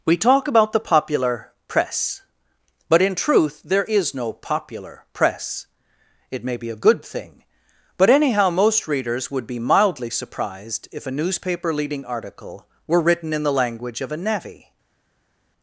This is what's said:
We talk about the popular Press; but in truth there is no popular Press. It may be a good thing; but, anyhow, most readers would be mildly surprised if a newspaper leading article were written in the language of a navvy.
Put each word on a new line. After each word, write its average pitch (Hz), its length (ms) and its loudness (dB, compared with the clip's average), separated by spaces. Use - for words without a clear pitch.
We 170 140 2
talk 262 300 4
about 220 260 2
the 220 60 2
popular 131 720 0
Press; - 540 -2
but 170 140 6
in 196 100 0
truth 170 500 2
there 190 200 0
is 196 320 0
no 120 180 -4
popular 104 720 -8
Press. - 540 -2
It 123 120 -6
may 123 140 -4
be 117 140 -8
a 107 120 -12
good 190 220 4
thing; 87 380 -10
but, 196 100 6
anyhow, 240 400 4
most 196 380 2
readers 127 420 -2
would 131 160 -4
be 120 140 -6
mildly 143 500 2
surprised 107 840 -8
if - 140 -10
a 135 60 -4
newspaper 170 600 -4
leading 147 320 -4
article 104 640 -10
were 165 140 4
written 165 320 2
in 151 100 -4
the 147 80 2
language 120 480 -2
of 131 100 -6
a 151 60 -4
navvy. 170 560 -6